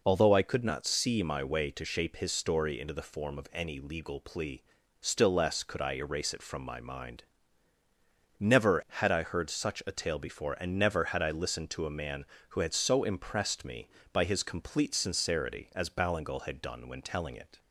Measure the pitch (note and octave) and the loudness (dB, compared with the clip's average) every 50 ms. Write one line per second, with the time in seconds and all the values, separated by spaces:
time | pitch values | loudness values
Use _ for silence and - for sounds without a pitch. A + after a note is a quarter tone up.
0 | _ G2 F#2+ F2+ G#2+ G#2 G2+ G2 F#2+ - - B2 A#2+ A2 D2+ B1+ - - - - | _ 4 6 8 10 10 10 8 6 4 0 0 0 0 -2 -2 -2 0 0 2
1 | - C3 A#2 G#2+ F#2 D#2 D2+ C#2+ C#2 C2 D2+ D#2 D2+ C#2+ - - E2 - - F2 | 2 2 2 2 2 0 0 -2 -2 0 0 0 0 0 -4 -6 -8 -4 -2 0
2 | E2 E2 - - F#2+ F2 - - - - E2 D#2+ D#2 D#2 C#2+ A#1 C#2+ D2+ D2+ D2 | -2 -2 -2 -4 -4 -2 -2 -2 0 2 2 2 2 0 -2 -4 -6 -6 -6 -8
3 | D2+ - - D#2 D2+ C#2+ C#2+ C#2+ D2 - - E2 E2+ E2 D2 C2+ C2+ C#2+ E2 E2 | -8 -8 -8 -6 -6 -4 -6 -8 -10 -8 -6 -4 -4 -4 -6 -8 -8 -8 -8 -8
4 | D#2 - C#2+ C#2+ _ - - F2+ D#2+ D2 C2 - _ _ _ _ _ _ _ _ | -6 -6 -8 -8 _ -8 -6 -6 -4 -4 -6 -10 _ _ _ _ _ _ _ _
5 | - - - - A#2+ G2 F#2 F2+ E2 D2 - - - - - - C#2 C#2 C2+ C2 | -4 -4 4 6 6 6 6 4 2 2 0 -4 -6 -6 -6 -4 -2 -2 -2 -4
6 | C#2+ C#2+ D2 D2 - - - - - - - C#2+ C2 B1+ A#1+ - - - - - | -4 -4 -4 -2 -2 -4 -6 -6 -10 -10 -8 -8 -6 -8 -10 -10 -10 -10 -10 -10
7 | B2+ B2 A#2+ - - _ _ _ _ _ _ _ _ _ _ _ _ _ _ _ | -10 -12 -14 -16 -18 _ _ _ _ _ _ _ _ _ _ _ _ _ _ _
8 | _ _ _ _ _ _ _ _ G#2 G#2 B2 B2+ G#2+ G#2 F2 D2+ - - - - | _ _ _ _ _ _ _ _ 4 6 6 8 8 6 4 4 0 -4 -4 0
9 | G#2+ G2 F#2 E2+ E2+ - - F2 E2+ D#2 - - - G#2+ - - - - - - | 2 2 2 2 0 0 -2 -2 -2 -2 -4 -4 -4 -4 -4 -4 -8 -8 -8 -4
10 | - E2+ D#2 C#2+ C#2+ D2+ - - - D2 C#2 - F2+ F2+ F#2 G2 G2+ G#2+ - F2+ | -4 -4 -4 -4 -6 -8 -8 -6 -4 -4 -4 -2 -4 -2 2 4 4 4 4 2
11 | E2 - - F2+ E2+ D#2 D#2 D#2+ F2+ - - F2+ D#2+ D#2 - - D#2+ D2+ D2 D2 | 0 2 0 0 0 0 0 -2 -2 -2 -2 -4 -6 -6 -4 -4 -4 -4 -4 -6
12 | D2+ C#2+ C#2+ D2 C#2+ _ - - - _ - G2 F2+ - - - - - C3 C3+ | -6 -6 -6 -8 -10 _ -20 -20 -20 _ -2 -2 -2 0 0 0 4 4 4 4
13 | A#2 G#2+ G2 F2 - - - G#2+ G2 - - - - B1+ B1 A1+ A1 _ - - | 4 0 -2 -4 -6 -4 -2 -2 0 0 -4 -4 -6 -10 -10 -10 -12 _ -20 -20
14 | - - _ F#2+ F2 F2+ G2+ F2+ - - - F2 - - - D3 D3 - - - | -20 -2 _ 2 2 4 2 0 0 -4 -6 -8 -8 -4 0 0 0 0 0 -2
15 | - F#2+ E2+ - - - E2+ D#2 C2 A#1+ - - - - - F#2 F2+ - _ - | -2 0 -2 -2 0 0 0 0 0 -4 -6 -10 -14 -10 -6 -6 -6 -4 _ 0
16 | F#2 F2 F2 D#2+ - - C2+ C2 - - C#2+ C#2 - - A#1+ A#1+ A#1+ B1+ B1+ C2 | 0 2 0 -2 -2 -4 -6 -6 -6 -8 -8 -8 -8 -10 -10 -10 -10 -10 -12 -10
17 | - - - F#2 E2 C#2+ A#1+ G1+ G1+ _ - - _ _ | -8 -4 -4 -4 -4 -4 -8 -12 -16 _ -20 -20 _ _